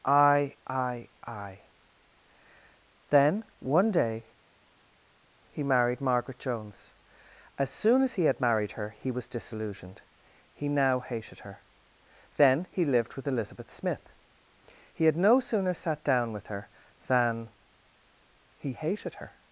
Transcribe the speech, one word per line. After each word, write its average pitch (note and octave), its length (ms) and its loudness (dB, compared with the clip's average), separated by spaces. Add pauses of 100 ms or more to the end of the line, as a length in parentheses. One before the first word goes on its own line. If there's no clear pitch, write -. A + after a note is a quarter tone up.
(I C#3+ 520 4 (100)
I B2 440 -4 (180)
I) G2+ 420 -12 (1400)
Then, D3+ 340 4 (160)
one F3+ 320 2
day, A2+ 340 0 (1200)
he D3+ 140 -6
married B2 360 2
Margaret B2+ 380 -2
Jones. A2 560 -8 (640)
As C3+ 100 0
soon B3 340 4
as C4 120 0
he F3 100 0
had C#3 160 2
married A2+ 320 0
her G#2+ 180 -6
He - 200 -6
was B2 180 -4
disillusioned. G#2 760 -6 (500)
He D3 160 -6
now C3+ 320 2
hated A2+ 400 -8
her. G2+ 240 -16 (720)
Then C#3+ 340 4
he F3+ 140 -2
lived B2 320 0
with C3+ 100 -8
Elizabeth A#2+ 440 -4
Smith - 420 -6 (800)
He E3 140 0
had D3+ 100 4
no G#3 240 4
sooner F#3+ 320 0
sat D#3+ 320 -2
down A#2+ 300 0
with G#2 140 -8
her G#2 200 -6 (320)
than A#2 520 0 (1080)
He C3+ 160 -8
hated F3 400 -6
her. - 260 -16 (120)